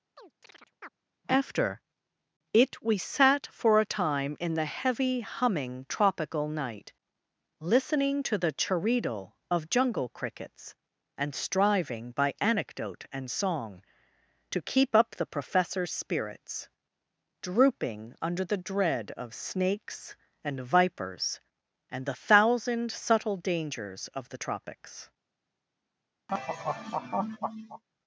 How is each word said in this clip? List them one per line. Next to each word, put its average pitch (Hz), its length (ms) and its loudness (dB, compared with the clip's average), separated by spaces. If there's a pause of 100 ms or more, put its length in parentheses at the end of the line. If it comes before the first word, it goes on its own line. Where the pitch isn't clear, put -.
(1300)
After 147 540 2 (720)
it, 247 280 4
we 220 160 2
sat 277 540 2
for 214 280 4
a 214 60 2
time 147 540 -2
in 165 140 -2
the 160 120 0
heavy, 254 560 -2
humming, 135 680 -2
tropical 160 580 0
night, 135 460 -6 (680)
listening 277 640 2
to 208 140 0
the 165 140 2
chirrido 170 800 -2 (180)
of 160 180 0
jungle 233 400 0
crickets - 680 -10 (420)
and 143 160 -4
striving 175 760 0
by 143 280 2
anecdote 143 720 -2
and 135 180 -6
song 123 520 -4 (680)
to 170 120 -2
keep - 320 2
up - 220 4
the 165 100 -2
professor's 175 680 -2
spirits, - 800 -6 (720)
drooping 160 800 2
under 175 220 0
the 190 140 0
dread 175 600 0
of 120 160 -8
snakes - 840 -4 (280)
and 139 160 -4
vipers 127 800 2 (500)
and 127 160 -6
the 131 80 -2
thousand 233 800 4
subtle 214 460 0
dangers 147 720 -4
of 131 200 -8
the - 80 -12
tropics. - 720 -8 (3000)